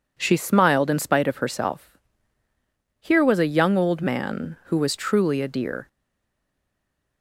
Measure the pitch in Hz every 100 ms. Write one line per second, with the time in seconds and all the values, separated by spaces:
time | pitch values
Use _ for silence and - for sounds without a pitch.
0 | _ _ - 175 - 202 180 135 143 151
1 | - 143 139 - 127 - 95 - _ _
2 | _ _ _ _ _ _ _ _ _ _
3 | - 330 277 196 156 151 170 196 175 165
4 | 165 123 - - 160 165 - 160 147 -
5 | - 208 180 139 135 131 92 64 - _
6 | _ _ _ _ _ _ _ _ _ _
7 | _ _